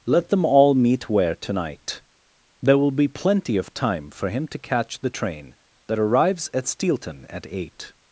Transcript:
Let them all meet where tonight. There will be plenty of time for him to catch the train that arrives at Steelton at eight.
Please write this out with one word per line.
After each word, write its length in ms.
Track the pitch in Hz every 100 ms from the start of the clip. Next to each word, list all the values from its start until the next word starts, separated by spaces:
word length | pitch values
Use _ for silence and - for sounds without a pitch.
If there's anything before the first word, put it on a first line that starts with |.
Let 240 | - 156 170
them 160 | 190
all 280 | 165 139 143
meet 360 | 135 120 127 -
where 260 | 104 87
tonight. 640 | 82 - 98 82 71 - - _ _ _ _ _ _
There 160 | 123 139
will 140 | 143
be 160 | 135 147
plenty 500 | - 185 202 - 101
of 160 | -
time 360 | - 123 85 73
for 200 | - 95
him 180 | 110 156
to 100 | 139
catch 420 | - 120 113 -
the 100 | 127
train 480 | - 107 76 69 - _ _ -
that 100 | 110
arrives 520 | 107 120 170 180 -
at 120 | 131 127
Steelton 600 | - 185 135 - 69 65
at 180 | 90 73
eight. 440 | 92 85 - - _ _